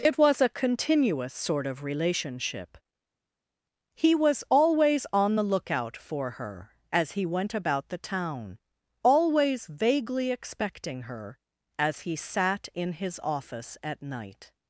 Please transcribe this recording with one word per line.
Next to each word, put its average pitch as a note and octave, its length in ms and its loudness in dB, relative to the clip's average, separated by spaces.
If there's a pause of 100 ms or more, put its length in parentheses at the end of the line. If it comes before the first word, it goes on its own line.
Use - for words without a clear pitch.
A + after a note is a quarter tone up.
It D4+ 140 4
was D4 240 6
a B3 80 6
continuous B3 840 2
sort C#3+ 340 0
of C3+ 160 -6
relationship. C#3+ 960 -4 (1160)
He D#4+ 200 4
was D4+ 360 2
always D4 640 4
on G3+ 220 2
the G#3+ 100 2
lookout D#3+ 540 -2
for C3+ 440 -6
her G2+ 300 -10 (220)
as E3 180 2
he G3 140 -2
went F3+ 280 -2
about E3 360 -2
the F3+ 80 -6
town, C#3+ 600 -6 (460)
always C#4+ 640 4
vaguely B3+ 680 0
expecting F3 720 -6
her A2+ 340 -10 (400)
as D3+ 240 0
he E3 140 -4
sat F#3+ 580 -4
in F3 200 -4
his F3 260 -8
office C3+ 640 -6
at D3 180 -8
night. A#2+ 520 -12 (160)